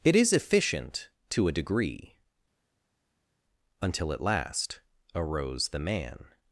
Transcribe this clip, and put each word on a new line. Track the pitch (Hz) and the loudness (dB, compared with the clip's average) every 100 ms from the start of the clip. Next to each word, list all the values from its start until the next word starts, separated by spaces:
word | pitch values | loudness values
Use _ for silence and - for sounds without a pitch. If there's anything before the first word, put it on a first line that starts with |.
It | 160 | 6
is | 196 233 | 6 6
efficient | 170 - 202 - 73 62 - - _ _ | 2 4 2 2 -2 -6 -12 -14 _ _
to | - 90 | 2 2
a | |
degree. | 78 76 107 90 53 - _ _ _ _ _ _ _ _ _ _ _ _ _ _ _ _ _ | 2 0 0 0 -4 -14 _ _ _ _ _ _ _ _ _ _ _ _ _ _ _ _ _
"Until | 95 - 80 | -4 -2 -4
at | 69 | -2
last | 90 104 62 - - - _ _ _ | 0 -2 -2 -8 -8 -10 _ _ _
arose | 90 80 78 67 65 - | -4 -2 -2 -4 -4 -4
the | 76 | -4
Man." | 80 104 62 - - _ _ | -4 -4 -6 -12 -20 _ _